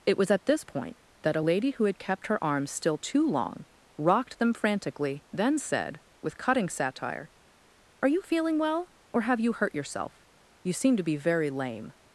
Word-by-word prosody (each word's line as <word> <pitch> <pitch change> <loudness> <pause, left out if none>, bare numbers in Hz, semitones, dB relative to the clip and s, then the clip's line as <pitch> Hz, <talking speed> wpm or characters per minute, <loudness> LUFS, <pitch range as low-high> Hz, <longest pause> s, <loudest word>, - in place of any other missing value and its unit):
It 195 - +4
was 195 +1 +3
at 200 - +3
this 290 +3 +3
point - - -8 0.3
that 155 0 +2
a - - +2
lady 170 - +3
who 235 -5 0
had 200 -2 +1
kept 190 0 -3
her 215 -1 0
arms 145 -3 0
still 155 -2 0
too 290 - +2
long - - -2 0.3
rocked 185 +11 +3
them 235 0 +4
frantically, 150 -11 -1
then 260 +10 +2
said, 275 - -2 0.2
with - - -6
cutting 255 -7 +2
satire: 130 -3 -4 0.7
"Are 265 - +6
you 325 +6 +3
feeling 325 -3 +1
well, 315 +3 0 0.2
or 235 - +2
have 250 0 +2
you 230 0 +2
hurt 205 -2 0
yourself? 145 -2 -7 0.3
You 180 - -1
seem 260 +8 +4
to - - 0
be 160 -3 0
very 160 +1 +2
lame." 130 -5 -6
200 Hz, 195 wpm, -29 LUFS, 155-260 Hz, 0.7 s, Are